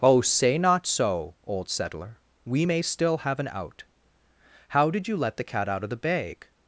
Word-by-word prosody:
"Oh, 130 -1 +8
say 125 +2 +4
not 180 +1 +3
so, - - 0
old 95 -3 -6
settler. 115 +1 -5 0.3
We 135 +7 0
may 170 -1 +1
still 165 -1 +1
have 135 +1 -1
an 135 - -4
out. 95 -6 -10 0.9
How 145 +2 +4
did 210 +2 -4
you 215 - -1
let 110 - -2
the 125 - -5
cat 100 -3 -3
out 100 0 -3
of 105 - -7
the 120 - -4
bag?" 165 +8 -3
135 Hz, 200 wpm, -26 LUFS, 110-165 Hz, 0.9 s, Oh